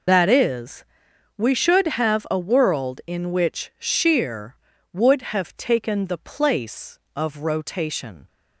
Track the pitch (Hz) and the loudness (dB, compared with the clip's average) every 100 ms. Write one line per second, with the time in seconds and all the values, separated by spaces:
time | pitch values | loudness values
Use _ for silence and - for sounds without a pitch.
0 | - 185 175 269 185 123 123 - _ _ | 4 2 4 4 2 -2 -10 -16 _ _
1 | _ _ _ - 233 254 - 359 370 240 | _ _ _ -2 -2 0 2 2 2 0
2 | 226 214 - 185 175 254 233 147 131 131 | 0 0 -2 -4 2 4 4 2 -2 -8
3 | - 175 175 180 170 - - _ - - | -8 -6 -2 0 0 -2 -14 _ -6 0
4 | 330 311 139 110 107 _ _ _ _ 170 | 2 2 0 -6 -10 _ _ _ _ 2
5 | 240 277 - 214 170 - - 233 - 208 | 4 4 0 -4 -4 -10 0 0 0 -2
6 | 190 175 - - 294 175 113 - - - | -2 -6 -8 -2 0 0 -4 -14 -18 -20
7 | _ - 156 143 156 156 151 - 156 - | _ -4 -4 -4 -4 -4 -4 -6 -4 -6
8 | 120 82 67 _ _ _ | -10 -14 -20 _ _ _